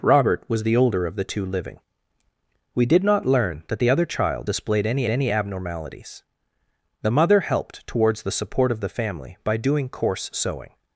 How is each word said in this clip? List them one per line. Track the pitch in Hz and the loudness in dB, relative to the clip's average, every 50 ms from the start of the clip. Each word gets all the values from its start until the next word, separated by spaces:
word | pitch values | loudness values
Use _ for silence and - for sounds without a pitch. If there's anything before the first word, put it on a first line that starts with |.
| - | 4
Robert | 107 135 143 131 110 90 - - | 6 4 6 6 2 0 0 -2
was | - 117 110 107 | -4 -4 -2 0
the | 113 113 | 0 2
older | 120 127 123 101 90 90 | 4 4 2 2 0 -2
of | 82 95 | -2 -4
the | 104 95 | -6 -6
two | - - 104 98 | -4 -4 -4 -4
living. | 95 92 92 - - 50 - _ _ _ _ _ _ _ _ _ _ _ _ _ _ _ _ _ _ _ | -2 -4 -4 -6 -6 -14 -14 _ _ _ _ _ _ _ _ _ _ _ _ _ _ _ _ _ _ _
We | 123 123 | 0 2
did | 120 151 180 185 | 4 4 4 4
not | 202 208 202 - | 4 2 2 2
learn | 131 135 127 110 92 78 76 - | 2 2 2 2 0 -2 -6 -6
that | - 113 - | -8 -2 0
the | 123 120 | 2 2
other | 135 160 175 | 2 2 0
child | - - - 104 82 69 58 - | -2 -2 -2 0 0 0 -2 -4
displayed | - 101 - _ 110 107 107 101 | -4 -6 -4 _ 0 0 0 0
any | 107 123 139 127 107 | 0 -2 0 0 0
any | 113 135 139 117 | 0 0 0 0
abnormalities. | 101 107 101 101 98 92 92 87 85 82 78 69 - - - - - - _ _ _ _ _ _ _ _ _ _ _ _ _ _ _ _ | 0 0 -2 -2 -6 -6 -6 -6 -6 -6 -8 -10 -12 -12 -16 -18 -18 -20 _ _ _ _ _ _ _ _ _ _ _ _ _ _ _ _
The | - 107 | 0 2
mother | 117 143 165 165 208 202 | 4 4 4 6 4 4
helped | - - 135 92 - - - - _ | 4 2 -2 -2 -2 -4 -14 -20 _
towards | - - 117 110 110 107 - | -6 0 2 2 2 2 0
the | - 98 | -6 -6
support | - - 104 - - - 127 127 | -4 -4 -6 -4 0 0 2 2
of | 120 110 | 0 -2
the | 104 95 | -4 -4
family | - - 113 107 92 78 65 62 90 _ _ | -4 -4 -4 -4 -6 -8 -10 -14 -16 _ _
by | 107 110 | -2 -2
doing | 113 113 131 147 147 135 127 | 0 0 0 0 0 -2 -4
coarse | - - 113 107 95 - - - | -4 -2 -2 -2 -2 -2 -6 -10
sewing. | - - - - 80 69 57 - _ _ _ _ _ | -8 -4 -4 -4 -4 -6 -10 -16 _ _ _ _ _